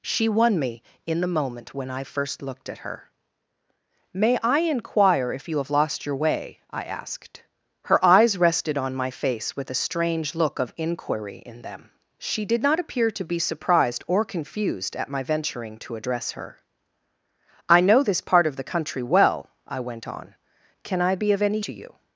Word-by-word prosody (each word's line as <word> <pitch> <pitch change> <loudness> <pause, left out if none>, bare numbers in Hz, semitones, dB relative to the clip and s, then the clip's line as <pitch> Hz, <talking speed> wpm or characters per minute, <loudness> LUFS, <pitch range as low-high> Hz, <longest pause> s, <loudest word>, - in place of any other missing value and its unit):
She 225 - 0
won 220 -3 +3
me 120 -5 -4 0.2
in 165 +1 -1
the 180 - 0
moment 135 -9 -3
when 130 -1 -6
I 130 +1 -5
first 140 +1 -4
looked 135 -2 -9
at - - -9
her. - - -10 1.0
"May 220 +6 +2
I 245 +6 +3
inquire 205 - +2
if 135 - -8
you 160 -2 -2
have 140 - -5
lost 145 0 0
your 145 - -1
way?" 155 +3 -2
I - - -5
asked. - - -9 0.4
Her - - +3
eyes 195 +4 +7
rested 165 -4 +2
on 130 -1 -2
my 130 0 -2
face 120 -3 -3
with 135 -1 -7
a 130 - 0
strange 165 -2 -1
look 160 -3 0
of 130 -2 -2
inquiry 160 -11 -5
in 120 0 -15
them. - - -12 0.3
She 215 - -3
did 230 +3 0
not 295 +5 +3
appear 245 -9 0
to 190 -3 -6
be 170 +1 -3
surprised 160 -6 +1
or 195 +5 +2
confused 170 - -4
at - - -4
my 135 -1 -3
venturing 130 -7 -3
to 115 - -8
address 120 +2 -3
her. - - -12 1.1
"I 170 +1 +9
know 215 +9 +6
this 200 -9 +1
part 175 -3 +5
of 150 - -3
the 135 - -8
country 155 -7 -3
well," 120 - +4 0.2
I - - -5
went 120 -2 -8
on. - - -10 0.5
"Can 180 -1 -2
I 185 +1 +3
be 210 +2 +1
of 200 0 +1
any 210 +1 +2
to - - -5
you?" - - -15
160 Hz, 190 wpm, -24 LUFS, 130-195 Hz, 1.1 s, I